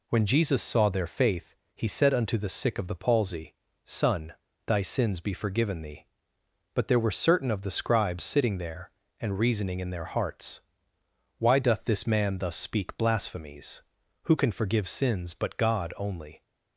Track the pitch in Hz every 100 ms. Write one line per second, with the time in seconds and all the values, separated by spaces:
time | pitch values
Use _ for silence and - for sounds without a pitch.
0 | _ 117 104 139 156 131 - 120 104 95
1 | 87 - 123 90 - _ _ _ 110 -
2 | 139 127 113 107 101 - 131 - 92 95
3 | - 117 98 85 78 _ _ _ - -
4 | 139 92 80 - _ _ - 104 98 -
5 | 117 90 104 92 101 98 107 85 78 76
6 | _ _ _ _ _ _ _ - - 123
7 | 110 - - 175 131 101 98 - - 117
8 | 98 90 - 147 123 95 85 82 87 _
9 | _ _ 110 98 120 107 95 90 90 90
10 | 82 120 90 - - - _ _ _ _
11 | _ _ _ _ 113 135 123 110 - 107
12 | - 110 101 95 92 - - 107 92 -
13 | 113 110 - 90 76 71 - - _ _
14 | _ _ - - 123 - 104 110 95 -
15 | 131 98 87 - 98 - 113 110 85 -
16 | 101 90 76 78 _ _ _